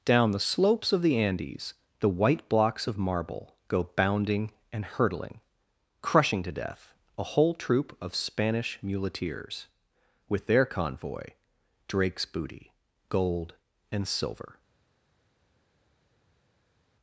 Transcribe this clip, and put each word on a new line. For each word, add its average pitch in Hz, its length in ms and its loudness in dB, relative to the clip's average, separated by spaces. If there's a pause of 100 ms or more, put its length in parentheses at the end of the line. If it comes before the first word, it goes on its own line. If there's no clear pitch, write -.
Down 120 280 6
the 98 80 0
slopes 208 520 2
of 180 120 2
the 160 140 4
Andes 95 580 -2 (240)
the 107 100 2
white 98 400 2
blocks 110 380 2
of 107 100 -4
marble 92 580 -4 (120)
go 90 280 0
bounding 104 560 0 (200)
and 107 120 -4
hurtling, - 580 -2 (600)
crushing 143 400 2
to 87 100 -6
death - 440 -10 (240)
a 101 40 -2
whole 160 300 2
troop 143 480 0
of 98 140 -10
Spanish - 680 -2
muleteers, 95 840 -6 (600)
with 101 200 0
their 123 180 6
convoy 71 560 -4 (640)
Drake's 95 380 0
booty, - 480 -8 (360)
gold 87 440 0 (380)
and 98 160 -4
silver. - 500 -6 (2500)